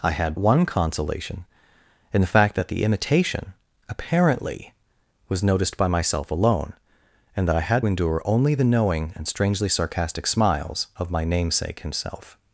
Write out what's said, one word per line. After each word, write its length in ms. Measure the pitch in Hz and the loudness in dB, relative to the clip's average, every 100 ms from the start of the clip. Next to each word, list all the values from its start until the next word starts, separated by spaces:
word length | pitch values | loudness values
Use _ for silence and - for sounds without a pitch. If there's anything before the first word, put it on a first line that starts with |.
I 80 | 87 | -2
had 240 | 78 82 80 | 0 -2 0
one 260 | 101 139 | 2 4
consolation 800 | 175 - 82 - 78 76 - 92 - _ _ _ _ _ _ | 2 0 0 -2 -4 -4 -8 -12 -12 _ _ _ _ _ _
in 80 | 98 | 2
the 60 | 92 | 4
fact 280 | 107 104 | 4 4
that 140 | - 92 | 2 -4
the 140 | 92 | -2
imitation, 680 | 107 104 - 160 180 - 95 - _ _ - | 0 0 2 2 2 -4 -8 -18 _ _ -12
apparently, 880 | - - 170 175 127 80 - - _ _ _ _ _ _ | -12 -2 2 4 2 -4 -8 -14 _ _ _ _ _ _
was 140 | 92 | 0
noticed 340 | 101 95 92 - | 2 2 0 0
by 100 | 95 | 0
myself 440 | 85 82 78 71 | 2 0 -4 -4
alone, 420 | 80 113 92 - - _ _ _ _ _ | 0 2 2 -4 -12 _ _ _ _ _
and 140 | - 87 | -2 2
that 80 | 80 | 0
I 40 | |
had 240 | 82 120 | 2 0
endure 360 | 107 90 85 80 | 0 0 0 0
only 320 | - 113 143 | 0 2 2
the 80 | 139 | 2
knowing 500 | 127 120 104 82 80 | 2 4 2 0 -4
and 120 | 90 | -8
strangely 440 | 80 - 101 98 101 | -10 -2 0 0 -2
sarcastic 580 | - 82 - 82 - - | 0 -2 -2 -4 -4 -4
smiles 600 | 110 107 73 76 - - - | 2 2 2 -4 -8 -10 -6
of 140 | 87 | -4
my 120 | 82 | -2
namesake 580 | 80 87 85 - 80 - | 0 0 0 -2 -4 -8
himself. 560 | 78 - - - - _ _ | -8 -8 -8 -12 -16 _ _